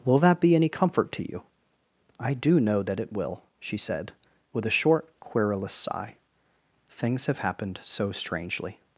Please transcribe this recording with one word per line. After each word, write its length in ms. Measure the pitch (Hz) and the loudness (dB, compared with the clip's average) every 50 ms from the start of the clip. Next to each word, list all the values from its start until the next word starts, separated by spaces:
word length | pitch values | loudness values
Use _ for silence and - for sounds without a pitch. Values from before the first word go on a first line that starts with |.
| - | 4
Will 160 | 127 127 143 | 4 4 6
that 200 | 165 180 175 170 | 6 6 6 6
be 160 | - 175 170 | 4 4 6
any 140 | 160 165 156 | 6 4 0
comfort 420 | - - 185 180 - - - - - | 2 0 0 2 2 0 -2 -2 -4
to 160 | - 95 - | -8 -8 -8
you?" 140 | - - - _ _ _ _ _ _ _ _ _ _ _ _ _ _ - | -10 -12 -14 _ _ _ _ _ _ _ _ _ _ _ _ _ _ -6
"I 140 | 117 117 139 | -4 -4 -4
do 260 | 123 - 147 175 165 | 0 2 4 4 4
know 240 | 117 107 107 101 98 | 4 4 2 2 0
that 160 | 101 98 98 | 0 -4 -4
it 140 | 113 - 107 | -4 -6 -4
will," 300 | 101 87 71 90 - _ _ _ _ | -4 -4 -4 -6 -10 _ _ _ _
she 180 | - - 107 | -10 -8 -8
said, 360 | 104 - - 87 76 - - - _ _ _ _ _ _ _ - | -6 -4 -4 -4 -4 -6 -10 -14 _ _ _ _ _ _ _ -6
with 120 | 120 104 | -4 -2
a 40 | 110 | -2
short, 440 | - - - 156 160 156 - _ _ _ | -2 2 4 4 4 4 0 _ _ _
querulous 540 | - - - 120 107 104 101 98 98 - - | -20 -4 0 0 0 0 0 -2 -4 -6 -6
sigh 420 | - - - - 92 98 107 - _ _ _ _ _ _ _ _ _ _ _ _ _ _ _ | -6 -6 -6 -6 -8 -8 -12 -14 _ _ _ _ _ _ _ _ _ _ _ _ _ _ _
"Things 380 | - - - 117 127 127 - | -8 -4 -2 -2 0 0 -2
have 120 | - 139 - | -2 -2 0
happened 400 | - 92 92 - 107 98 92 - | -2 -4 -2 -2 -6 -8 -8 -10
so 280 | - - - - 107 101 | -10 -10 -4 -4 -4 -4
strangely." 680 | 98 - - - 87 82 87 90 - - 80 92 98 _ _ _ _ | -4 -8 -8 -6 -6 -6 -6 -6 -8 -6 -8 -10 -12 _ _ _ _